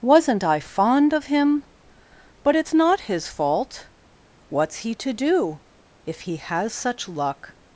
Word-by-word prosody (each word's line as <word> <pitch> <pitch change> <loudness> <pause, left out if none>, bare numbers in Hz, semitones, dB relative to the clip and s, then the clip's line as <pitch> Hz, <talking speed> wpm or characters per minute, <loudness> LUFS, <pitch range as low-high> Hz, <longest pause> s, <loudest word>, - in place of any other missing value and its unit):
Wasn't 265 - +5
I 155 -2 +3
fond 250 - +3
of 305 -2 -1
him? 290 0 +2 0.8
But 290 +1 +4
it's 320 0 0
not 330 +5 +5
his 175 -6 -4
fault. 155 - -3 0.6
What's 150 +2 -1
he 230 +1 -5
to 265 +4 -4
do 265 - 0 0.5
if 160 0 -9
he 170 -2 -6
has 175 +8 -4
such 245 -3 -4
luck?... 145 -5 -6
230 Hz, 145 wpm, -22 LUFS, -, 0.8 s, Wasn't